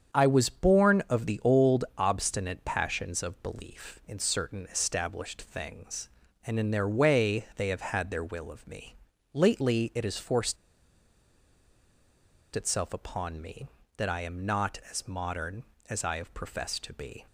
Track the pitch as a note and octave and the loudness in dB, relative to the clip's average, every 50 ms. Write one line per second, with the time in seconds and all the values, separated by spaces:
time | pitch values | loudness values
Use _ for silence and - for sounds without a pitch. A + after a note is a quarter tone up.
0 | _ _ - C#3+ C#3 C#3 C3+ C3+ A#2 - - - - F#3 F#3+ G3 G3+ G3+ G3+ G3 | _ _ 4 6 6 8 8 6 4 4 -2 2 6 6 8 8 8 8 6 4
1 | - - B2 A#2 A2+ - G#2 G2 - A#2+ C3 C3+ C3+ C3 B2+ B2 B2 - _ - | 4 2 0 0 2 -2 -4 2 4 6 6 8 8 6 6 4 0 -4 _ 0
2 | G2 F#2+ G2+ G2 - - - G#2 F#2 F2+ F2+ - _ - - F#2+ E2+ E2+ - - | 0 0 0 0 -2 -2 -2 -2 -4 -4 -6 -6 _ -4 -2 -2 -2 -2 -2 -6
3 | G2+ F#2+ F2+ - - F2+ F#2 _ - F#2 F2 - - F2 - - - - - - | -6 -4 -6 -4 -6 -6 -8 _ -10 -10 -10 -10 -12 -14 -16 -18 -18 -18 -18 -18
4 | _ - A2 G2 - - - - E2 - - G2 F2 - - - - - - F2+ | _ -14 -10 -6 -4 -2 -2 -2 -2 -4 -8 -12 -12 -8 -4 -4 -2 -2 -2 -2
5 | E2+ F2 F2+ F2+ F2+ - - - - - - F2+ - - - - - - - - | -2 -4 -6 -8 -10 -10 -10 -14 -16 -12 -10 -10 -10 -10 -12 -16 -16 -12 -12 -12
6 | - _ _ _ _ _ _ _ _ - A2+ A2 G#2+ G#2+ G#2+ G#2 G2 G2+ G#2+ A#2 | -12 _ _ _ _ _ _ _ _ -4 -2 -2 0 0 0 0 0 0 2 4
7 | C#3+ D#3 D3 B2+ A2 G#2 G#2 A2 - - - - G2+ G2 F#2 F2+ - - - G2 | 4 6 6 4 4 2 0 -2 -4 -8 -6 -4 -2 -2 -2 -4 -4 -4 -2 -2
8 | F2+ F#2 F2+ D#2+ E2 E2 F2 E2+ D#2+ D#2+ D2+ - - - - - - - - - | -2 -2 -4 -6 -6 -6 -8 -10 -10 -12 -14 -16 -16 -16 -16 -16 -16 -18 -20 -20
9 | - _ _ _ _ _ - C#3 E3+ A3 A#3+ - C#3 B2+ A#2 A2+ A2+ A#2 _ B2 | -20 _ _ _ _ _ 0 4 4 4 4 4 2 2 2 2 0 0 _ -4
10 | A2+ G2+ - - - - B2+ A#2+ A2 - - _ _ _ _ _ _ _ _ _ | -4 -2 -6 -6 -2 0 0 2 2 0 -6 _ _ _ _ _ _ _ _ _
11 | _ _ _ _ _ _ _ _ _ _ _ _ _ _ _ _ _ _ _ _ | _ _ _ _ _ _ _ _ _ _ _ _ _ _ _ _ _ _ _ _
12 | _ _ _ _ _ _ _ _ _ _ - A2 - - - G#2 F2 - - - | _ _ _ _ _ _ _ _ _ _ -8 -4 -2 -2 -2 -2 -2 -4 -6 -10
13 | _ - - G2 F2+ E2+ E2 D#2 D#2+ F#2 - - C3+ - - _ _ _ _ - | _ -8 -6 -4 -4 -4 -6 -8 -10 -12 -12 -12 -14 -16 -16 _ _ _ _ -4
14 | A2 F#2+ F2 F2 F2 E2+ F2 F2+ F#2 G2+ G#2 G2+ G2+ G2 - - - - - - | -2 -2 -2 -4 -4 -6 -6 -4 -2 0 2 2 0 -2 -4 -8 -16 -10 -10 -10
15 | - - F#2+ F2+ F2 F2 F2+ F2 D#2+ E2+ G2 A2 - _ _ _ _ - A#2+ - | -8 -6 -6 -6 -4 -4 -4 -4 -6 -8 -8 -12 -14 _ _ _ _ -8 -8 -4
16 | - E2+ E2 E2 E2+ - - - F2 - - - C2 - - - - - - - | -4 -4 -4 -4 -6 -10 -10 -12 -12 -8 -8 -8 -6 -6 -6 -8 -8 -12 -12 -12
17 | C#2+ - - - - _ | -12 -12 -12 -16 -18 _